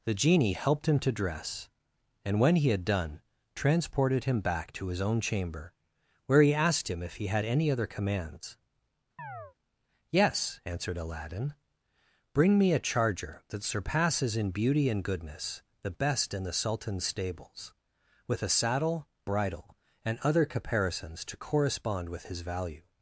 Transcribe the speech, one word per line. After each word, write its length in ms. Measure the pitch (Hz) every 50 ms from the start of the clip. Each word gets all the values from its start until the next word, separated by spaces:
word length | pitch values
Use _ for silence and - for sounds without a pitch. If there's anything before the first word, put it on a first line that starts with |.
| _
The 100 | 113 107
genie 380 | 98 - 156 180 175 123 101 92
helped 340 | - - 139 151 147 -
him 120 | 160 151 135
to 120 | - 135
dress, 580 | 120 - 101 87 78 76 - - - - - _ _ _ _ _ _ _ _ _ _ _ _
and 140 | 101 101 104
when 160 | 120 151 180
he 140 | 170 143 135
had 140 | 107 95 87
done, 380 | 101 104 95 82 78 78 - _ _ _ _ _ _ _
transported 720 | - - 139 156 175 156 - - - 135 131 131 127 -
him 180 | 135 127 110
back 320 | 92 92 87 82 82 - -
to 140 | - 98
his 140 | 92 90 87
own 200 | 98 104 113 113
chamber, 520 | 107 - 113 101 92 85 80 78 80 - _ _ _ _ _ _ _ _ _ _ _
where 160 | - 131 147
he 140 | 147 143 147
asked 340 | 151 156 170 156 - - -
him 140 | 92 85 90
if 140 | 87 -
he 100 | - 104
had 180 | 95 107 107 107
any 260 | 113 120 151 160 151
other 180 | 135 120 110
commands. 680 | - - - 101 98 101 95 82 78 73 80 - - - _ _ _ _ _ _ _ _ _ _ _ _ - 932 855 740 698 640 554 523 _ _ _ _ _ _ _ _ _ _ _
"Yes," 500 | - 180 208 170 - - - - - - _
answered 360 | 90 87 85 - - 87 87
Aladdin; 560 | 82 82 82 80 80 80 82 98 127 147 143 _ _ _ _ _ _ _ _ _ _ _ _ _ _ _ _
"bring 240 | 139 160 196 208 202
me 140 | 196 185 165
a 120 | 120 -
charger 560 | - - 120 113 113 95 - - 80 80 - _ _
that 140 | - 104 -
surpasses 760 | - - 107 95 - - 156 170 170 - - 139 117 104
in 140 | 113 104 98
beauty 380 | 90 98 110 123 143 151 143 131
and 120 | 110 101 87
goodness 600 | - 95 82 80 76 73 - - - - - _ _ _ _
the 100 | - 101
best 440 | 87 _ 139 143 135 - - - -
in 80 | 98 95
the 100 | 90 -
sultan's 540 | - - 113 110 - - 113 98 92 -
stables, 680 | - - - 95 92 87 85 - - _ - - - _ _ _ _ _ _ _ _ _ _ _
with 160 | - 101 - 110
a 60 | 98
saddle, 580 | - - 120 117 123 139 156 160 165 165 143 _ _ _ _
bridle, 540 | - 101 104 104 98 82 82 - - - _ _ _ _ _ _
and 160 | 113 117 -
other 260 | - 143 156 170 151
caparisons 800 | - - 117 - - 120 107 95 90 - - - 82 82 - -
to 140 | - -
correspond 720 | _ - - - 147 143 135 - - - 113 101 92 87 85
with 160 | 85 85 -
his 160 | - 92 85
value. 420 | 85 87 87 90 92 85 78 78 - _ _ _